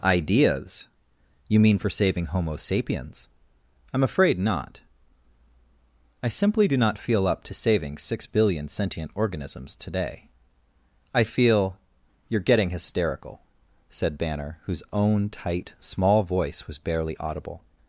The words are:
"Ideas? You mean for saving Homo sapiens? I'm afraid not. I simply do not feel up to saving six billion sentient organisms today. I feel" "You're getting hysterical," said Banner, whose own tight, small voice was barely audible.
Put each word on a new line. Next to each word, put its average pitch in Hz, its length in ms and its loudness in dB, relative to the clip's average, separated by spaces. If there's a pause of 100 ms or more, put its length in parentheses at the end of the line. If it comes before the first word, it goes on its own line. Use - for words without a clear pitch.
"Ideas? 92 840 0 (600)
You 107 120 4
mean 107 180 6
for 95 140 -2
saving 92 360 0
Homo 80 300 -2
sapiens? 90 720 -6 (640)
I'm 135 100 0
afraid 139 360 2
not. 92 420 -2 (1400)
I 120 60 0
simply 208 380 2
do 143 100 2
not 110 200 2
feel 101 300 2
up - 160 0
to - 100 -12
saving 78 440 0
six - 280 -4
billion 90 440 0
sentient 85 440 -4
organisms 76 640 -6
today. 82 540 -6 (840)
I 120 100 4
feel" 107 540 2 (520)
"You're 110 100 0
getting 104 300 4
hysterical," 85 720 -4 (480)
said 78 260 -4
Banner, 76 480 -4
whose 85 180 -4 (120)
own 104 340 2
tight, 87 520 -4
small 101 420 2
voice 87 440 -2
was - 120 -12
barely 80 400 -4
audible. 78 440 -8 (280)